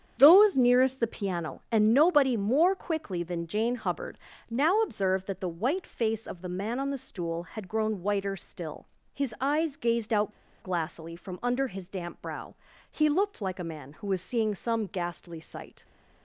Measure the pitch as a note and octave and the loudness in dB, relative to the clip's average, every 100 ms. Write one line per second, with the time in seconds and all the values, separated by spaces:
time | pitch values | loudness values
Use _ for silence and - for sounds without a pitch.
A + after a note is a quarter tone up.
0 | _ - C#4+ F#4 G#4 C4+ A#3+ B3 C4 - | _ 6 8 10 6 6 4 4 2 0
1 | A3+ - G3 F3 D#3+ - _ A3 G#3+ A#3+ | -4 -2 -2 -2 -4 -8 _ 2 4 6
2 | E4+ D4+ C4+ A#3 G3+ C4+ F4 F#4+ - D#4+ | 6 4 2 0 0 4 2 2 -2 -4
3 | - F3 E3+ E3+ E3 G#3 A#3 A#3+ F#3 E3+ | -2 -6 -2 -4 -2 -2 0 0 -2 -2
4 | - - - - - A#3 D4+ G#4 G4+ - | -6 -10 -20 -20 -8 0 2 2 0 0
5 | F#3+ F#3 F#3 F#3+ F3+ E3 A3+ F#4 - - | 0 0 -2 -4 -4 -2 -2 -2 -6 -2
6 | A3+ A3 - F3+ F3+ F3+ G#3 B3 C#4 C#4 | -2 -2 -6 -8 -4 -4 -4 -4 -4 -6
7 | - - E3+ E3 F3 - F#3 A3 A3 G3+ | -8 -6 -2 -4 -6 -10 -4 -2 -2 -2
8 | F3+ G3+ G3 G3 - - D#3+ - - _ | -2 -2 -4 -6 -8 -8 -8 -8 -16 _
9 | _ - C#4 - C#4 D4+ D#4+ - A#3 A#3 | _ -4 -4 -2 -2 0 -2 -2 0 0
10 | A3 G#3+ A3 _ _ _ F#3 F3 D#3 - | 0 0 0 _ _ _ -4 -2 -2 -6
11 | D#3+ E3+ - F3+ B3 B3 C4+ F#3+ F3 F#3+ | -8 -10 -8 -4 -2 -2 -2 -4 -8 -6
12 | E3+ - E3 D3 D#2 - _ - _ - | -6 -8 -8 -8 -10 -16 _ -20 _ 0
13 | D4+ D4 G4+ - F#3+ F#3 E3 D#3 C3+ D3+ | 2 2 0 -2 -4 -4 -6 -6 -10 -8
14 | G3+ F#3 - A#3+ G#3+ G3+ A#3 A3+ G#3 F#3 | -2 -2 0 0 0 -2 -2 -2 -2 -2
15 | F3 F3 - E3 - - - - - _ | -4 -6 -8 -10 -6 -6 -8 -18 -20 _
16 | _ _ | _ _